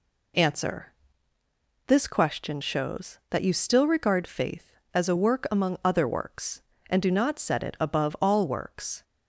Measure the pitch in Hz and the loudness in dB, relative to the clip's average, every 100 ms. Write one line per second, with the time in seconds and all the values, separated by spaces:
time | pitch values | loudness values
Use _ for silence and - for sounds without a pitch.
0 | _ _ _ - 160 - - - - _ | _ _ _ 2 2 2 -4 -6 -14 _
1 | _ _ _ _ _ _ _ _ - 269 | _ _ _ _ _ _ _ _ 2 4
2 | - - 156 - - 147 - 143 135 - | 4 2 0 0 -6 -6 -4 -4 -4 -6
3 | - - _ 170 185 175 - 240 294 320 | -12 -18 _ -2 0 0 2 4 4 2
4 | 214 185 175 - 127 - - _ _ 180 | 2 0 -2 -6 -6 -6 -16 _ _ -2
5 | 175 175 208 254 - 202 185 185 185 180 | 0 2 2 0 0 0 0 0 0 2
6 | 131 - - - - - _ _ - 185 | 0 -2 -6 -8 -10 -10 _ _ -2 0
7 | 185 185 254 294 - 123 117 - 156 156 | 2 2 0 -2 -4 -2 -4 -4 -2 0
8 | 151 160 196 208 170 110 - - - - | -2 0 2 2 0 -4 -6 -12 -10 -10
9 | _ _ | _ _